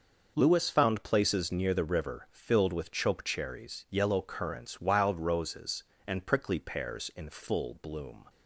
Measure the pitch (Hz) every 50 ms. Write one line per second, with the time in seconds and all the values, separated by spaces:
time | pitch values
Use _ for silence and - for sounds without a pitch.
0 | _ _ _ _ _ _ _ 151 131 156 175 170 - - - 160 135 113 110 104
1 | _ - - 104 104 - - 95 87 - 90 90 95 95 92 92 85 78 90 82
2 | 76 71 62 - - - _ - - - 120 107 95 92 85 85 80 - - -
3 | - 107 92 - - - - - 73 65 62 - 113 117 - - - _ 98 95
4 | 101 104 101 95 90 - - - 95 82 76 62 - - - - 87 90 101 104
5 | 98 101 95 82 80 85 85 85 82 - - - 80 - - - - _ _ _
6 | _ - 95 95 - - - - - - 95 76 - - - - 64 60 58 55
7 | - - _ - 85 73 - - - - 110 85 67 60 - - - 76 78 76
8 | 71 62 57 53 50 - _ _ _